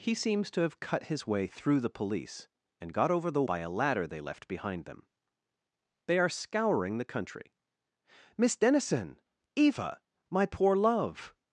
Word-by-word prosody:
He 230 Hz, -1 st, 0 dB
seems 205 Hz, -3 st, 0 dB
to 180 Hz, -, 0 dB
have 165 Hz, -2 st, -1 dB
cut -, -, -3 dB
his 155 Hz, -7 st, -5 dB
way 100 Hz, -3 st, 0 dB
through 145 Hz, +8 st, +1 dB
the 115 Hz, -3 st, -2 dB
police 105 Hz, -3 st, -6 dB, 0.3 s
and 85 Hz, -1 st, -12 dB
got -, -, +3 dB
over 175 Hz, 0 st, +1 dB
the 145 Hz, -3 st, +2 dB
by 90 Hz, -6 st, -2 dB
a 85 Hz, 0 st, -6 dB
ladder -, -, +1 dB
they 80 Hz, -, -10 dB
left 75 Hz, -, -10 dB
behind 95 Hz, -5 st, -6 dB
them. -, -, -17 dB, 1.0 s
They 175 Hz, +2 st, +3 dB
are 180 Hz, 0 st, +5 dB
scouring 170 Hz, -, 0 dB
the 125 Hz, -, -3 dB
country -, -, -8 dB, 0.8 s
Miss 240 Hz, +1 st, +3 dB
Denison! 260 Hz, +5 st, +2 dB, 0.3 s
Eva! 295 Hz, -1 st, +3 dB, 0.3 s
My 195 Hz, +1 st, +3 dB
poor 195 Hz, 0 st, +3 dB
love!" 225 Hz, +3 st, +1 dB
170 Hz, 165 wpm, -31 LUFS, -, 1.0 s, are